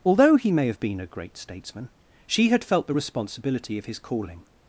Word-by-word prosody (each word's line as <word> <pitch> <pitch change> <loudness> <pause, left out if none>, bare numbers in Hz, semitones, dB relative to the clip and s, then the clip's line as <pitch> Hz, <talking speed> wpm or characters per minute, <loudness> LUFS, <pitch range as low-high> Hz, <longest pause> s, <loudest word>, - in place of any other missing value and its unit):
Although 265 +12 +7
he 235 -7 +2
may 150 -6 +2
have 115 -4 -4
been 100 -5 -5
a 90 - -10
great - - -14
statesman, 125 +4 -14 0.4
she 230 +1 +3
had 240 -1 +3
felt 180 -4 0
the 145 - -2
responsibility 125 -4 -4
of 105 - -11
his 115 - -10
calling. 100 -9 -8
130 Hz, 205 wpm, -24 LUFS, -, 0.4 s, Although